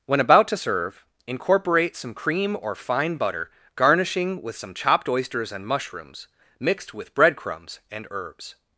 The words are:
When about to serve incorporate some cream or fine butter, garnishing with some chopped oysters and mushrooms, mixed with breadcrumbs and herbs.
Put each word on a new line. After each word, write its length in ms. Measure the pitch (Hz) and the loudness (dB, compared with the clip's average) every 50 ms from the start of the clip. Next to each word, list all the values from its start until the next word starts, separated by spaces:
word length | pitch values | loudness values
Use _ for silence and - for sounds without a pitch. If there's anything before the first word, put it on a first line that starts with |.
| _ | _
When 140 | - 135 139 | 0 0 2
about 280 | 131 120 151 190 220 - | 8 8 8 8 8 4
to 80 | 214 | -2
serve 500 | 180 - 117 101 90 85 95 - - _ _ _ _ _ | -4 -2 -2 -2 -2 -2 -4 -8 -12 _ _ _ _ _
incorporate 680 | - 127 123 - - 190 196 190 175 170 165 170 165 - | -10 -10 -6 2 2 2 2 4 2 2 2 2 0 -4
some 200 | - - 123 110 | -10 -12 -12 -12
cream 420 | - - 160 156 185 202 202 208 202 | -6 -4 -2 -2 -2 -2 -2 -4 -4
or 160 | - 107 98 | -4 -6 -6
fine 420 | - - - 123 131 147 170 170 | -6 -4 -2 -2 0 0 -2 -2
butter, 340 | 147 120 98 87 85 82 - _ _ _ _ _ | -2 -2 -2 -2 -4 -10 -10 _ _ _ _ _
garnishing 680 | - 127 139 160 175 185 - - 185 180 185 190 185 | 4 6 6 6 6 2 0 -2 -2 -2 -2 -4 -6
with 160 | - 113 107 | -8 -10 -10
some 160 | - - 95 | -10 -12 -12
chopped 360 | 92 - - 135 143 - - - | -10 -2 2 2 2 2 2 0
oysters 440 | 123 127 127 - - 120 113 104 | -2 -2 -2 -2 -4 -6 -6 -6
and 140 | 101 95 98 | -8 -10 -4
mushrooms, 600 | 110 135 135 - - - 85 78 67 64 - - _ _ _ _ _ _ _ | -2 -2 -2 -2 -8 -12 -14 -14 -14 -20 -20 -20 _ _ _ _ _ _ _
mixed 360 | 123 156 196 190 - - - | -2 -2 -2 -2 -6 -12 -10
with 180 | 107 - - | -12 -12 -6
breadcrumbs 680 | _ 139 147 170 143 - - 98 80 80 85 - - - _ _ | _ 4 4 4 4 0 -8 -8 -8 -8 -12 -18 -20 -20 _ _
and 160 | 107 110 110 - | -12 -12 -10 -8
herbs. 440 | 98 98 90 82 71 _ - - - _ _ _ _ | -8 -8 -8 -8 -14 _ -18 -20 -20 _ _ _ _